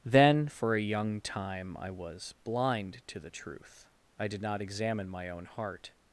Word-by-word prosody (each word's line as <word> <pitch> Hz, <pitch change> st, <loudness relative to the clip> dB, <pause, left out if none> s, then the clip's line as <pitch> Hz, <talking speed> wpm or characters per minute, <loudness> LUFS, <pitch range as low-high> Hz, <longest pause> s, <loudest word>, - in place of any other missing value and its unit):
Then 145 Hz, +4 st, +9 dB
for 115 Hz, -6 st, +1 dB
a 110 Hz, -, +3 dB
young 105 Hz, 0 st, 0 dB
time 95 Hz, -2 st, -5 dB
I 95 Hz, -, -7 dB
was 90 Hz, -1 st, -9 dB
blind 115 Hz, -5 st, 0 dB
to -, -, -9 dB
the -, -, -14 dB
truth. -, -, -13 dB, 0.3 s
I 105 Hz, -, 0 dB
did 105 Hz, -1 st, -6 dB
not 105 Hz, -1 st, -2 dB
examine 100 Hz, 0 st, -2 dB
my 90 Hz, -1 st, -7 dB
own 85 Hz, 0 st, -9 dB
heart. -, -, -8 dB
105 Hz, 175 wpm, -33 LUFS, 95-115 Hz, 0.3 s, Then